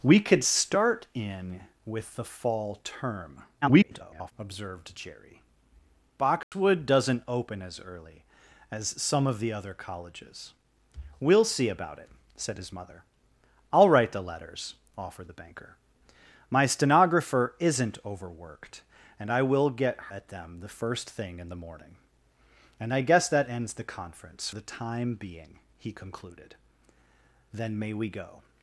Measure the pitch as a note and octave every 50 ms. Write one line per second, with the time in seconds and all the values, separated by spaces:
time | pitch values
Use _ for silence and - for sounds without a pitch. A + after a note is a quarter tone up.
0 | - B2+ E3 G#3 G#3 - - B2 B2 - - - - - - G3 A3 A#3+ A3 A3+
1 | - _ _ B2 G#2+ G2+ G2 F#2 F#2 F2+ F2+ F2+ - - _ _ _ A2 A2 A2
2 | A2 - - - A#2 - - - - A#2+ A2+ A2 G#2+ G#2 G2 - _ - - -
3 | - B2+ G#2+ F#2+ E2+ D2+ C2+ - - _ _ _ - C3+ C3 E3+ G#3 - - -
4 | - - - - F#2 - _ - G#2+ G2 F#2+ G2 G#2 F#2+ F#2 F2+ F2 - F2+ -
5 | - F2+ D2 G#1 - - - - _ _ _ _ _ _ _ - _ _ _ _
6 | _ _ _ - C3+ C3+ C#3 C#3 - _ - G3 F#3+ G3 F#3+ E3+ D3 A#2+ C3+ C3
7 | A2 C3 B2 A#2+ - - B2 B2 A#2+ - G#2+ G2 F#2 F2+ F2 - - F#2 F2+ F2
8 | D#2+ D#2+ D#2 E2 _ _ _ _ _ - - _ - _ A2 G#2+ G#2+ - - -
9 | - - D3+ C#3+ C#3 C3+ B2 G#2 A2 A2+ G#2+ G#2 F#2+ G2+ F#2 - - - F#2 F2
10 | F2 F2 E2 - - - - - - - _ _ _ _ _ _ _ _ _ -
11 | - - - _ C3 D3 F#3+ G#3+ A3+ A3 - - B2+ A2 F#2 - F2+ D2+ D2 -
12 | - _ - _ _ _ _ - - - G#2 G#2 F#2+ - F#2+ F#2 F2+ - D2+ F2
13 | _ _ _ _ _ _ _ _ _ _ _ _ _ _ - E3 G3+ F#3+ D#3 B2+
14 | A2+ - - G2+ F#2 F2 E2+ E2 E2 E2 - - - - - _ _ _ _ -
15 | F#2+ E2+ - - F2+ F2 E2+ - E2+ E2 E2+ - - - - _ _ _ _ _
16 | _ _ _ _ - - - - _ _ A#2+ C3 C#3+ B2+ - - D3+ C#3 C#3+ E3
17 | F#3 F3 E3+ E3+ D3 - - B2+ A#2+ - - _ E3+ E3+ C#3+ A#2+ B2+ G#2+ - -
18 | - G2+ G2+ F2+ F#2+ F2+ E2+ D#2+ E2+ D#2+ D2 - - - - - _ _ _ -
19 | - - _ _ G#2 G#2+ A#2 B2+ C3+ C3 C#3 C#3 C#3+ D3 B2 A2+ C3 B2 - -
20 | - - G2 G2 - - G2 F#2 E2+ E2 E2+ E2+ F#2+ G#2 - - A#2 A#2 A#2+ -
21 | - - - - G#2+ F#2 F2 E2+ F2 E2+ F2+ F2 E2+ E2 D#2+ D#2 D#2 E2 F2 _
22 | _ _ _ _ _ _ _ _ _ _ _ _ _ _ _ _ A2+ A2+ B2+ C3+
23 | C3 C#3 E3 F3 - - D#3 C#3+ C#3 B2+ A#2+ A#2+ A#2 G#2+ - - G#2+ - - -
24 | F#2 E2+ E2 - - E2+ E2+ - - - G2+ G#2+ - - - - A#2+ A#2 A#2 A#2+
25 | A#2+ B2 A#2 G2+ G#2 F#2 E2+ E2 D#2+ D2+ E2 _ _ _ _ _ - A#2 G2+ -
26 | F#2+ F#2+ F2+ - - F2+ F2 - - - - _ _ _ _ _ _ _ _ _
27 | _ _ _ _ _ _ _ _ _ _ - G#2 A2+ A2 G#2+ G#2 A2 G#2+ G#2+ G#2
28 | A2+ G#2 F#2 G2+ F2 F2 F2+ C#2 _ _ _ _